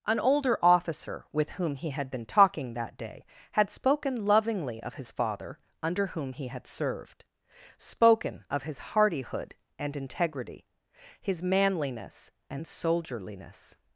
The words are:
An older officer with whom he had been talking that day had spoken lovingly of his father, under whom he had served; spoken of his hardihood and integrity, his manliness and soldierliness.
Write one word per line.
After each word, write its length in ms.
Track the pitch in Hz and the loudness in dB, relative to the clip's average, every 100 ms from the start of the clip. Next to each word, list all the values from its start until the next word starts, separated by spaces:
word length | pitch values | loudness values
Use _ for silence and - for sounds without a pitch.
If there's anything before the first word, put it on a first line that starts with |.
An 140 | - 226 | -2 0
older 380 | - 285 262 - | 2 2 2 4
officer 600 | 175 180 170 151 - 87 - | 6 6 4 -4 -4 -8 -4
with 200 | 147 147 | -2 0
whom 240 | - 170 | -2 -4
he 160 | 139 156 | -2 -6
had 180 | 135 131 | -4 -6
been 160 | 123 | -6
talking 480 | 113 - 190 - 127 | 0 6 6 4 -6
that 240 | 117 117 - | -6 -6 -6
day 280 | 110 92 _ - - | -10 -10 _ -20 -4
had 180 | - 208 | 0 2
spoken 560 | - 262 294 277 247 | 2 2 2 0 -2
lovingly 560 | 202 208 214 214 139 113 | 4 4 4 -2 -4 -4
of 140 | 120 | -8
his 160 | - 127 | -8 -8
father, 480 | - 117 104 92 135 _ _ | -2 -2 -2 -8 -12 _ _
under 240 | 160 180 196 | -4 -2 -2
whom 260 | 170 135 | -2 -6
he 140 | 127 127 | -6 -8
had 180 | 123 | -8
served; 600 | - - 143 101 - - - _ _ - - - | -8 -2 -2 -2 -10 -20 -20 _ _ -20 -20 -6
spoken 680 | - - 226 226 131 - - | -4 6 6 6 2 -8 -4
of 140 | 143 | -4
his 160 | 156 143 | -2 -6
hardihood 760 | - 214 214 156 123 104 - - _ - | -2 2 2 2 -4 -6 -6 -12 _ -8
and 180 | 147 | -6
integrity, 720 | 139 135 - 170 147 98 - _ _ _ _ - - | -6 -8 -2 -2 -2 -8 -12 _ _ _ _ -20 -8
his 240 | - 170 | -4 0
manliness 880 | 180 185 196 180 139 120 101 - - _ _ | 2 4 4 2 -2 -4 -8 -8 -8 _ _
and 160 | 139 | -8
soldierliness. 1120 | 165 - 165 170 165 120 95 98 65 - - - _ | -2 0 2 0 -2 -8 -8 -10 -10 -6 -6 -8 _